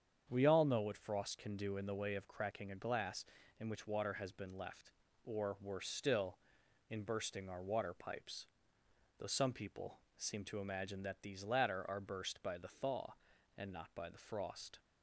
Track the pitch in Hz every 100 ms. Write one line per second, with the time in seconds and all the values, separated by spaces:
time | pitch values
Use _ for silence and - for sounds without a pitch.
0 | _ _ - 123 139 160 151 117 104 101
1 | - 104 101 - - 101 101 98 98 101
2 | 101 101 - - 104 - 101 95 113 120
3 | 95 - - - - _ 113 104 - 107
4 | 104 98 98 - 95 95 90 - - _
5 | _ _ 127 107 101 98 98 95 - -
6 | 143 113 95 - _ - _ _ _ 110
7 | 104 110 - 101 95 90 95 110 92 92
8 | - - - - - _ _ _ _ _
9 | _ _ 101 - 135 123 101 - 98 -
10 | _ - - 107 95 107 98 95 95 98
11 | 98 95 101 95 101 127 120 95 - 101
12 | 98 98 92 - 98 90 90 - 135 123
13 | - - - - _ - 101 87 - -
14 | 85 - - 107 87 - - - _ _